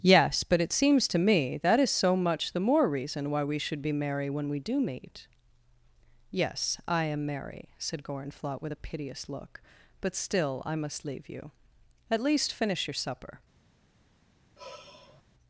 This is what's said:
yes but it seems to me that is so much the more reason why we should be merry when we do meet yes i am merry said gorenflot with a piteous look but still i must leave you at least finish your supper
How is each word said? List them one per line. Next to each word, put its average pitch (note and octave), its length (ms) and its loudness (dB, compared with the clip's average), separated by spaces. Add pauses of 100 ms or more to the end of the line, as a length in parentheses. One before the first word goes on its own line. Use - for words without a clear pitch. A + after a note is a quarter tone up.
yes E3+ 420 6
but E3+ 180 2
it E3 120 -2
seems C#4+ 340 4
to F3 120 0
me D#3 400 2
that G3 200 4
is C4+ 120 4
so F#3 260 4
much F3 380 0
the F3 60 -2
more B3+ 280 4
reason C#3+ 420 -4
why D3 140 0
we D3 140 -2
should C#3+ 240 -6
be D3+ 100 -2
merry C#3+ 380 -2
when C#3+ 180 -4
we D3 100 -2
do A#3 220 -2
meet - 480 -6 (1040)
yes - 460 -2 (100)
i E3 160 0
am D3 220 -2
merry - 420 -8 (100)
said - 240 -8
gorenflot C#3 600 -6
with D3+ 100 -6
a D3 60 -6
piteous - 520 -8
look - 320 -10 (400)
but F#3+ 140 -2
still C#3+ 500 0
i D#3 120 -2
must D3+ 280 -4
leave C3+ 240 -8
you D3 220 -12 (600)
at A3+ 100 2
least C#4+ 320 2
finish G3+ 320 0
your C#3 80 -8
supper - 460 -8 (2000)